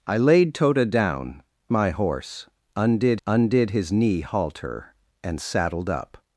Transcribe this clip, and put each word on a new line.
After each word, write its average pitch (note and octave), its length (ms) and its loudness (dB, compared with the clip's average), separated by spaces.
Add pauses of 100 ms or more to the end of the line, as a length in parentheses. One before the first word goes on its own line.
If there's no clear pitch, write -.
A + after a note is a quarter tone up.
I G2+ 100 -2
laid D#3 380 4
Tota C#3 320 2
down, D2 560 -2 (260)
my G#2+ 200 2
horse, D#2+ 580 -4 (280)
undid A2+ 500 2
undid A2+ 460 2
his G2 200 -2
knee G#2 300 2
halter, C#2+ 760 -6 (280)
and E2 180 -6
saddled F2 480 -4
up. - 300 -8 (180)